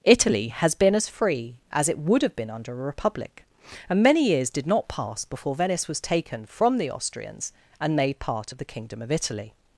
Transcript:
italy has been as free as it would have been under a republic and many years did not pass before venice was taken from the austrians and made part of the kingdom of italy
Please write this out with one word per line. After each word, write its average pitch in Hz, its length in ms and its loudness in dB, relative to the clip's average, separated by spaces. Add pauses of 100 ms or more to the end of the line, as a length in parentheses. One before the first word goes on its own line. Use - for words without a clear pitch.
italy 131 440 4
has 156 260 0
been 196 220 4
as 214 120 0
free 120 500 -4 (140)
as 147 160 0
it 165 120 0
would 185 220 4
have - 140 -2
been 110 140 -6
under 113 220 -10
a 127 140 -8
republic - 600 -6 (440)
and 190 120 4
many 285 260 6
years 135 220 2
did 139 160 -4
not 196 220 2
pass 107 380 -6
before 135 300 -6
venice 175 320 -2
was 151 120 -6
taken 143 480 -4
from 247 300 2
the 165 120 -2
austrians - 640 -8 (260)
and 156 160 0
made 139 240 0
part 110 340 -6
of 127 80 -16
the 139 60 -8
kingdom 113 380 -12
of 117 80 -8
italy 117 440 -4 (220)